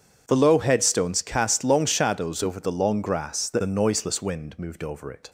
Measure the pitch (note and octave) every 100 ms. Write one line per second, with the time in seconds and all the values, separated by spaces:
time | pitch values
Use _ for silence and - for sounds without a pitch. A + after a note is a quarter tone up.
0 | _ _ - C3 D3 D#3+ C3 B2 - -
1 | F2+ F2+ - B2+ A2+ - B2+ C#3+ D3+ -
2 | C3 G2+ E2+ E2 G2 F#2 F#2 F2 G2 G#2+
3 | G2 F2 D2 - - A#2+ F#2+ G2 G#2+ G#2
4 | F2 - G2 E2 D#2 - E2+ D#2+ D2+ C#2+
5 | C#2 B1+ -